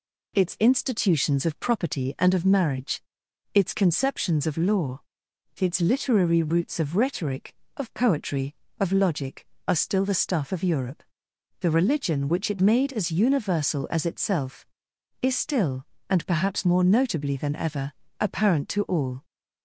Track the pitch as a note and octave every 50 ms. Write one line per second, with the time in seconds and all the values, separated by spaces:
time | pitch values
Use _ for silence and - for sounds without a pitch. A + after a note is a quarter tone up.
0 | _ _ _ _ _ _ _ G3+ F#3 - - _ G#3+ A#3+ C4 - - - A#3 -
1 | - G3+ E3 C#3+ - - C#3 C#3 - E3 D3+ _ - - A#3 - - D3+ - C#3
2 | B2+ C3 - - - F#3 F#3 F3+ E3+ F#3+ G3 G3 F3 D3+ C3+ C3 C3 - - -
3 | _ _ _ _ _ _ _ _ _ _ _ G3+ F#3+ - - - G3+ F3 D#3+ -
4 | - C4+ - - - - D#3+ D3+ C#3 D#3+ C#3+ D#3+ E3 G3 G#3+ G3 D#3 B2+ C3 C3+
5 | _ _ _ _ _ _ _ _ _ _ _ - F#3 F3+ - - F3 E3+ B3 C#4
6 | - - A#3+ G3+ F3+ E3 E3+ E3+ D#3+ D3+ E3+ E3+ E3+ - - - D#3+ C#3+ E3 F#3+
7 | B3 C#4 - - F3 C#3 C3 - _ - _ - - _ _ - B3+ - _ -
8 | B3 A#3 E3 D#3 - - D3 C3+ C3+ C#3 _ _ _ _ _ _ G3 E3+ G3 G3
9 | F#3+ F3+ D#3 - C#3 C3 - - - - - - - - F3 - - - - F#3+
10 | G3 F#3+ F#3+ - - - F#3+ D#3 C#3+ - F#3+ E3 F#3+ F3+ E3 C#3 B2+ A#2+ C#3+ _
11 | - _ _ _ _ _ _ _ _ _ _ _ - E3+ D#3 E3 F3 A3 D4 D4
12 | - - D#3 C#3 C#3 C#3 E3 F#3 - - G3+ G3 F#3 G3+ A3+ B3 C#4 C#4 C4+ A3+
13 | E3+ - D#3+ E3+ G#3+ C4 C#4 C4+ G#3+ - F3+ D#3+ D3 - - C#3 C#3 - - E3
14 | - E3+ - - - - G3 D3+ C3+ C3 - - - _ _ _ _ _ _ _
15 | _ _ _ _ - C4 B3 - - - D4+ B3+ F#3 C#3 B2+ C3 - - - -
16 | _ _ F#3+ E3+ - - F3 D#3+ F3+ G3 G3+ - - F3 F3 F3+ F3+ F3+ G3 A#3+
17 | C4+ - - D3+ D3 C#3 C#3 C3+ D3+ C#3+ D3 - E3 D#3 - C#3+ C3+ C#3+ _ _
18 | - - _ _ A3 - - - G#3+ G#3 F3 D3 C3 - - G#3 - - F#3 D#3+
19 | C3+ B2+ B2+ C3+ _ _ _ _ _ _ _ _